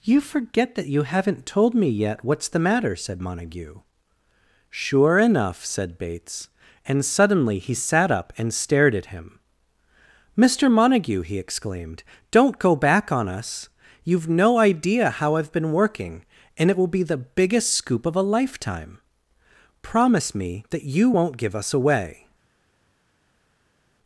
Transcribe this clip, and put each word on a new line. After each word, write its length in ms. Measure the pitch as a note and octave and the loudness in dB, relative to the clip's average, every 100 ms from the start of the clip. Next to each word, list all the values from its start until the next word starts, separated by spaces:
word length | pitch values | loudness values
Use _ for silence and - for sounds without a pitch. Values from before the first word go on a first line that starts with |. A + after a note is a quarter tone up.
"You 160 | - C#4 | 4 2
forget 560 | - D4 A#3 - B3+ | 2 -6 -2 -2 -2
that 120 | - C#3+ | -4 -2
you 160 | C#3+ | -2
haven't 420 | C3+ F#3 G3 C#3+ | 0 0 0 -4
told 300 | - G3+ A#3 | -4 2 2
me 120 | A#3 E3+ | 4 2
yet 380 | G#2 G#2 G#2+ | 0 -2 -2
what's 220 | A#2 D3 - | -2 -4 -2
the 120 | E3+ | -2
matter," 360 | E3+ A#3+ F3 | 0 0 -2
said 260 | F2+ - F2+ | -6 -8 -8
Montague. 600 | F2+ F2+ E2+ F2 D#2 F#2+ _ _ _ _ _ _ _ _ _ | -8 -8 -12 -12 -14 -16 _ _ _ _ _ _ _ _ _
"Sure 480 | - - C3+ D3 F3+ | -10 0 2 4 4
enough," 440 | A#3 F3 G2 E2+ | 4 2 0 -6
said 360 | - - F#2 E2+ | -10 -8 -8 -8
Bates. 480 | E2+ E2+ - - - _ _ _ - | -10 -10 -12 -16 -16 _ _ _ -4
And 180 | C#3 | -2
suddenly 540 | C3+ - G3+ F#3+ A#2+ G2 | 0 2 2 4 0 -2
he 160 | A2 | -4
sat 340 | A#2 - D#3+ F3+ | -6 0 0 2
up 240 | G#2 - | 0 -4
and 160 | - A2+ | -6 -6
stared 440 | - - C#3+ C#3+ | -4 -2 4 4
at 120 | G#2 - | 2 -8
him. 320 | F2+ E2 _ _ _ _ _ _ _ _ _ _ | -16 -16 _ _ _ _ _ _ _ _ _ _
"Mister 340 | - B3 - C#4 | 2 2 4 2
Montague," 520 | A3 A#3+ B3+ C#3 G2 | 4 4 2 0 -6
he 160 | E2 G2 | -4 -8
exclaimed, 680 | - - G#2+ F2+ E2 - _ - _ | -8 -10 -8 -10 -12 -16 _ -20 _
"don't 260 | A3+ C4+ - | 4 4 2
go 180 | F#3 | 2
back 360 | D3+ D3 F#3 - | 4 4 2 0
on 180 | C3 G2 | -4 -2
us! 400 | F#2+ - - - _ _ _ | -6 -10 -14 -16 _ _ _
You've 240 | - F3 D#3+ | -2 -2 2
no 300 | E3 G#3 A#3+ | 2 4 4
idea 540 | G#3+ E3 F3 A#3 G3+ | 4 2 0 2 0
how 240 | - D3+ | 0 0
I've 160 | D#3+ D3+ | 0 -2
been 200 | E3 D#3+ | -4 0
working 540 | D#3+ G#3 - F2+ D#2+ _ _ _ - | 2 0 -2 -10 -10 _ _ _ 0
and 140 | E3 | 0
it 60 | F#3 | 2
will 100 | F#3 | 0
be 160 | F#3 | -2
the 140 | E3 D3+ | -2 -4
biggest 560 | B2+ - F#3 A#3 - | -4 -2 0 0 0
scoop 320 | - - A#2 E3+ | -4 -2 -2 -2
of 80 | |
a 60 | E3+ | -2
lifetime. 760 | G3 A3 C4 - - F2 D#2+ F2+ _ _ _ _ _ _ _ _ | 0 0 -2 -6 -8 -8 -12 -20 _ _ _ _ _ _ _ _
Promise 500 | - A3+ B3 G3+ - | -4 2 4 2 0
me 320 | G2+ F2+ F#2 - | -6 -6 -8 -8
that 120 | E3+ | -8
you 280 | C#3+ D3 B3 | -2 2 4
won't 280 | G#3 E3+ A#2+ | 4 0 -2
give 200 | A2 G#2 | -6 -4
us 160 | - | -2
away!" 560 | C#3+ C3+ C3 F2 - _ _ _ _ _ _ _ _ _ _ _ _ _ _ _ _ _ _ | 2 2 2 -2 -12 _ _ _ _ _ _ _ _ _ _ _ _ _ _ _ _ _ _